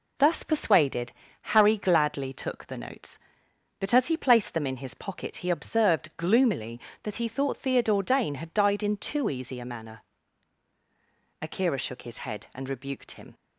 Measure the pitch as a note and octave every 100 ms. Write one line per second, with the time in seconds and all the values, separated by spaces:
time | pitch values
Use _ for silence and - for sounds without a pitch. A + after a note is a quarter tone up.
0 | _ _ D4+ - - D4+ - F#3+ C#3+ B2
1 | A#2+ _ - _ - A3 G#3 G#3+ - E3+
2 | D3+ C#3+ C3+ C3 - - - B2 - -
3 | - - _ _ _ _ _ _ G3 B3
4 | - D#4+ - A#3 - D#3+ C#3+ C3 C3 -
5 | - - - - F3+ E3 - A3+ G#3+ D#3+
6 | - - E3+ A3+ C4 C#3+ A2 A#2 - -
7 | - - A#3 - C#4 A#3+ C4 B3+ A#3 G3+
8 | F#3+ C4+ E3+ C#3 E3 - G3+ G3+ G#3 G#3
9 | - D4 A#3+ B2+ B2+ B2 A#2+ A#2+ A2 A2
10 | _ _ _ _ _ _ _ _ _ _
11 | _ _ _ _ E3 - F#3 C3+ - B2+
12 | A#2+ - C3+ G#2+ - - C3 C3 C3+ C#3
13 | - - - - _